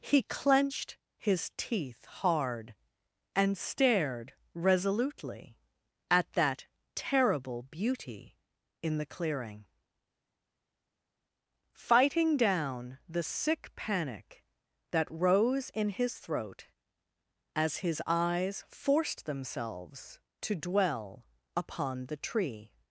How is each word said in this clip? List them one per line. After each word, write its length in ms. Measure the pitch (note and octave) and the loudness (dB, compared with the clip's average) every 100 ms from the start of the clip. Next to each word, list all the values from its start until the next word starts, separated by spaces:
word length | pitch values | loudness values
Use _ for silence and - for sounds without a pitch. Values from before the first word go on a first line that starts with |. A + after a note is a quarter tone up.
He 220 | - C#4+ | 4 2
clenched 720 | - - C#4 C4+ C#4 - - - _ _ | 2 -2 4 4 4 -4 -10 -14 _ _
his 340 | - F3+ - | 0 0 -2
teeth 500 | - - G#3+ C3+ A#2+ | -10 -4 -4 -4 -10
hard 680 | - - F#3 E3 C3 A#2 A2+ - _ _ _ _ _ | -20 -2 0 2 0 -4 -10 -18 _ _ _ _ _
and 220 | - G3 G3+ | 0 2 0
stared 760 | - - C4+ G#3+ D3 A#2+ B2 _ _ | -6 2 4 4 0 -4 -10 _ _
resolutely 1040 | F3 F3+ F#3 F#3+ G#3 C4+ - C3+ G#2 - - _ _ _ _ _ | 0 2 4 2 0 -2 -4 -8 -8 -14 -20 _ _ _ _ _
at 240 | F3+ - | 2 4
that 320 | - D3 C3+ - _ _ | 2 2 0 -10 _ _
terrible 680 | - - C4+ B3 D3+ C3 A#2+ | -10 0 2 2 2 -2 -8
beauty 720 | C3 D3+ A3 C4 - G#2 G2+ _ _ _ _ _ | -8 -4 -2 -2 -8 -12 -14 _ _ _ _ _
in 160 | D#3+ D#3 | -2 -2
the 80 | |
clearing, 600 | D3+ - E3 C#3+ A2+ G#2 G#2 _ _ _ _ _ _ _ _ _ _ _ _ _ _ _ _ _ _ _ _ | -4 -4 -2 -2 -6 -10 -18 _ _ _ _ _ _ _ _ _ _ _ _ _ _ _ _ _ _ _ _
fighting 640 | - - A#3+ C#4 E4 D#4+ D4 | -20 4 6 6 4 2 4
down 600 | A3 F3+ C#3+ B2 B2 C3 - | 4 2 0 -4 -8 -12 -6
the 160 | E3+ | -4
sick 460 | - - - D#4+ - - | -4 -4 -2 -2 -4 -10
panic 680 | - F#3+ D3 G2+ _ - _ _ _ _ _ | -4 -2 -2 -6 _ -20 _ _ _ _ _
that 200 | E3 D#3 | -2 0
rose 600 | D#3+ F3+ G3 A#3 C4+ - | 0 4 6 4 0 -2
in 160 | - G#3+ | -2 -2
his 260 | F#3+ B3 - | 0 -2 -2
throat 500 | - C#3+ G#2+ - - _ _ _ _ _ _ _ _ - | -4 -4 -4 -10 -20 _ _ _ _ _ _ _ _ 0
as 220 | D#3 - | 0 0
his 240 | F3 D#3 - | -2 -2 0
eyes 560 | E3+ F3 F3 F#3 G3 - | 0 2 0 -2 -6 -16
forced 580 | - - C#4+ D#4 - - | -4 2 2 2 -6 -6
themselves 960 | C#3 B2+ C3+ A2+ F2+ F2+ C3+ - - _ _ | -6 -4 -4 -4 -6 -10 -14 -18 -20 _ _
to 140 | - F#3 | -6 -4
dwell 680 | F3+ G3 F3+ B2 G#2 G#2 _ _ _ - | 0 2 2 0 -6 -12 _ _ _ -6
upon 520 | - - C#3 C3 B2 | -4 -4 -2 -2 -6
the 100 | D3+ | -8
Tree. 540 | - A3+ D#3+ G#2+ G#2+ _ _ | -4 -2 -2 -6 -16 _ _